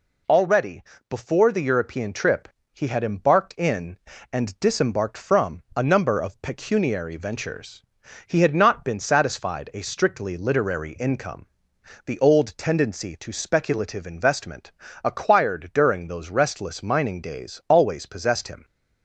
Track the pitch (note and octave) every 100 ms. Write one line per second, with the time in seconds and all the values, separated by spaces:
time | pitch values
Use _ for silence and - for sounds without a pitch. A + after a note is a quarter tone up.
0 | _ _ - D#3+ F3+ G#3 A2+ E2+ _ -
1 | _ B2 - E3 A3+ G3 C3 B2+ A#2 C3
2 | G#2+ - F3 - - _ _ _ C#3 A#2+
3 | A2+ G2+ C#3 F3+ F#3+ - E3+ G2+ E2+ F#2
4 | - - - C3 A2+ - G#3+ - C3 G#2
5 | G#2+ - - G3 G2+ E2 _ - C3 F#3+
6 | D3 G2+ F#2 _ - C3 - G#3+ D#3+ G2
7 | E2 E2 G2 A2+ - - - - _ _
8 | - - _ E3+ E3+ D3+ G#3+ - - G#2
9 | - C#3+ D#3 - F#2+ D#2 C#2 G2+ G2 -
10 | F#3 - G2 F2 A2 C3+ G2 E2+ D#2 -
11 | C3 B2+ - - - _ _ _ _ -
12 | - A#2+ C#3 D3+ B2 - D#3 D#3+ C3 F#2+
13 | F#2+ D#2 - - - D#3+ - A#2+ G#2 G#2+
14 | F2 E2+ B2 D3 F#2 C#2 - _ - -
15 | A#2+ - - G3+ B2 F2 F2 C#3+ D3 F#2
16 | E2+ E2+ E2 G#2 C#3+ - - - G2 C#3+
17 | B2+ F2+ E2 C2+ A#1+ - _ E3 B2 D2+
18 | - G2 A2+ A#2 - - _ _ _ _